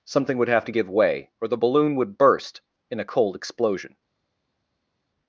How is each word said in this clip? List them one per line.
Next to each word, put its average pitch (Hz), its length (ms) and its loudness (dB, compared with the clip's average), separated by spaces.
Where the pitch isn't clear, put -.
Something 139 320 -2
would 120 100 2
have 117 180 2
to 123 60 -8
give 110 200 -2
way, 90 420 0
or 113 80 -6
the 117 80 -2
balloon 139 400 2
would 107 220 -4
burst 120 440 2
in 113 80 -6
a 101 60 -6
"cold 101 300 0
explosion." - 640 -4